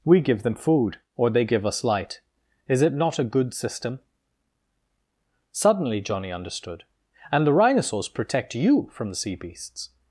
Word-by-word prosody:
We 175 +4 +7
give 130 - 0
them 115 0 -1
food 140 -7 +1 0.2
or 120 -1 +2
they 120 +1 +2
give 110 -2 0
us 105 - -2
light. - - -2 0.5
Is 130 0 +2
it 160 +2 +4
not 165 +1 -1
a - - +2
good 125 +1 -1
system?" 125 +2 -6 1.5
Suddenly 170 - +2
Johnny 95 -2 -5
understood. 90 -1 -9 0.5
"And 145 +2 +3
the 145 - +5
rhinosaurs 235 - +3
protect - - -4
you 290 +3 +3
from 110 -4 -7
the 95 - -11
sea 95 +1 -4
beasts...." 85 -7 -12
120 Hz, 160 wpm, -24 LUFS, 105-155 Hz, 1.5 s, We